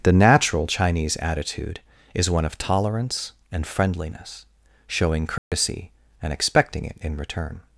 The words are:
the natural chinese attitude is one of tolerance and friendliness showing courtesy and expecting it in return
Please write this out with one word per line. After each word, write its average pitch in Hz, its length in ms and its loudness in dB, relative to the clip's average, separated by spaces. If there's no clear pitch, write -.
the 92 100 6
natural 98 520 6
chinese 85 520 0
attitude 78 640 -6
is 90 160 0
one 82 140 2
of 76 120 -4
tolerance 107 760 -2
and 82 160 -4
friendliness 85 760 -4
showing 80 400 0
courtesy - 640 -6
and 78 100 -4
expecting - 520 0
it - 160 -12
in 78 160 -6
return 73 460 -8